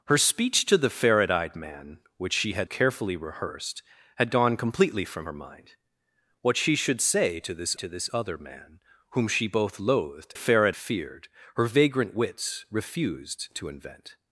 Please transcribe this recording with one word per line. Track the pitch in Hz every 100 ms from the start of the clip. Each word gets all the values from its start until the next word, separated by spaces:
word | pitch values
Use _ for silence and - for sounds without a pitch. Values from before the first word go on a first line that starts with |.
Her | - 143
speech | - - 247 -
to | - 190
the | 131
ferret | - 120 107 92
eyed | 90 82
man | 82 76 71 71 76 _ _
which | 92
she | - 110
had | 98
carefully | 92 - 131 - 104
rehearsed | 87 78 - 92 - - - _ - _
had | - 117
gone | 127 120 117
completely | 117 - 185 104
from | 92 -
her | 80
mind. | 73 65 62 - _ _ _ _ _ _ _
What | 123 123
she | -
should | 147 - 131
say | - 202 151 82
to | -
this | 85 87
to | - 92
this | 90 -
other | 117 101 78
man, | 73 65 73 82 _ _ _
whom | 131 110
she | - 110
both | 113 101 -
loathed | 101 131 73 71 -
ferret | - - 113 104
feared, | 87 - 104 69 65 - _ -
her | -
vagrant | 117 131 147 131 110
wits | 101 107 - - - -
refused | 107 - 170 127 67 69 - -
to | - 82
invent. | 71 69 - - - _